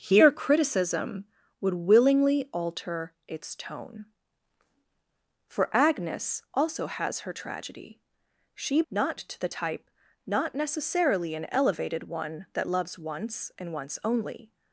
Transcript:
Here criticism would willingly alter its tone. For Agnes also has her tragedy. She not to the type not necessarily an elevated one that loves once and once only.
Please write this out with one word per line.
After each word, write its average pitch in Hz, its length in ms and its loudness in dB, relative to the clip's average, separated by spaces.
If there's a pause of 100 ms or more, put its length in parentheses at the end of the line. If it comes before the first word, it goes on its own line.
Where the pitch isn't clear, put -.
Here 302 280 10
criticism 196 920 0 (340)
would 185 160 0
willingly 269 760 6
alter 170 640 -4 (140)
its - 280 -10
tone. 156 520 -12 (1400)
For - 240 0
Agnes - 720 0 (140)
also 302 320 0
has - 320 -4
her - 140 -8
tragedy. - 680 -10 (540)
She 285 260 0 (100)
not - 280 0
to - 180 -14
the 180 120 -4
type - 420 -6 (380)
not 240 260 0
necessarily 285 800 0
an 156 180 -6
elevated 165 520 0
one 165 500 -8
that - 140 -2
loves 180 320 -2
once 160 580 -8
and 175 160 -8
once 143 320 -8
only. 220 460 -2 (220)